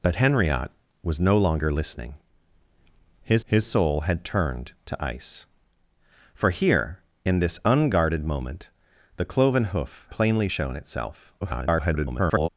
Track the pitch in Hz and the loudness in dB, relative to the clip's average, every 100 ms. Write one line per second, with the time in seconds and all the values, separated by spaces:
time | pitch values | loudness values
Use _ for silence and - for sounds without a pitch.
0 | 87 82 131 139 85 65 65 _ _ _ | 0 2 2 4 2 0 -4 _ _ _
1 | 87 76 92 104 95 80 78 73 78 - | -4 2 4 4 4 2 0 -2 -4 -8
2 | 60 73 _ _ _ _ _ _ _ _ | -12 -14 _ _ _ _ _ _ _ _
3 | _ _ - 113 - 107 - 113 82 73 | _ _ 0 0 4 2 2 2 2 0
4 | 80 85 - 101 78 62 - _ - - | 0 -4 -2 -2 -2 -4 -12 _ -12 -8
5 | 69 60 - - - _ _ _ _ _ | -8 -8 -12 -12 -16 _ _ _ _ _
6 | _ _ _ - 101 87 190 92 57 87 | _ _ _ -2 -2 2 2 2 0 -12
7 | _ _ 92 92 87 - 107 135 151 92 | _ _ 0 2 0 0 2 2 2 2
8 | 82 80 78 71 64 - - _ _ _ | 2 0 -2 -4 -6 -10 -16 _ _ _
9 | _ - - - 135 127 107 90 - - | _ -8 -4 2 2 2 0 -4 -6 -12
10 | - - 110 110 101 - 69 64 - 64 | -18 -2 0 2 0 -2 -4 -6 -8 -8
11 | 55 - - _ - 58 - 82 82 78 | -8 -12 -20 _ -8 -4 0 0 0 0
12 | 67 62 85 - 78 | -2 0 0 2 0